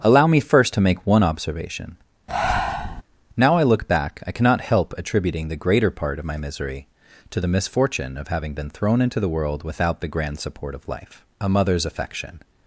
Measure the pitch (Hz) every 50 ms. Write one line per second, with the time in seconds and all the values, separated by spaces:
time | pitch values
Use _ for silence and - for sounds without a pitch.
0 | - 107 123 139 151 165 160 147 135 - - 135 123 - - 101 98 92 90 -
1 | - 98 104 110 101 82 82 - - - 78 82 85 - - - - - 87 _
2 | _ _ _ _ _ - - - - - - - - - - - - - - -
3 | - _ _ _ _ _ - 117 123 139 165 175 156 127 113 101 - - 90 78
4 | 71 - _ - - - - - 120 123 123 120 - - 120 98 85 - - -
5 | 82 - - 104 90 90 78 80 80 78 80 76 - 90 98 120 113 92 - -
6 | 80 73 69 - - 78 76 76 76 71 - - 71 67 65 69 69 _ _ _
7 | _ _ - - _ - - 87 87 87 90 95 - - - 123 131 135 - -
8 | 69 65 65 69 73 - 85 80 76 76 71 73 73 73 - - 104 104 113 123
9 | 127 127 - 120 104 87 80 80 76 73 73 73 78 80 - - 87 85 82 -
10 | - 80 - 80 78 73 76 - - 69 - - - 71 67 65 _ - 65 62
11 | - _ - - _ _ _ _ 101 98 95 101 95 95 92 87 80 82 - -
12 | 65 - - - - - - 80 - _ _ _ _